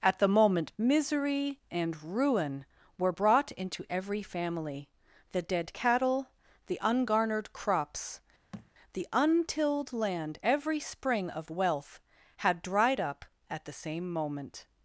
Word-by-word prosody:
At 190 0 +4
the 200 - +6
moment 195 -5 +5
misery 280 +2 +1
and 165 -2 -3
ruin 170 - 0 0.3
were 185 0 +2
brought 215 +10 +4
into 185 -1 -7
every 200 +3 -3
family. 165 -6 -5 0.4
The 180 - 0
dead 170 -1 -3
cattle, 255 +2 +2 0.4
the 365 - -3
ungarnered 220 -2 +2
crops, - - -2 0.7
the - - -5
untilled 300 -3 +2
land 175 -9 -3
every 295 +6 +2
spring 235 - -2
of 160 +1 -9
wealth 160 -4 -1 0.4
had 180 -3 +2
dried 215 +8 +3
up 140 - -4 0.3
at 155 - -7
the 150 - -11
same 165 +5 -6
moment. 145 -4 -5
200 Hz, 125 wpm, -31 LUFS, 170-260 Hz, 0.7 s, the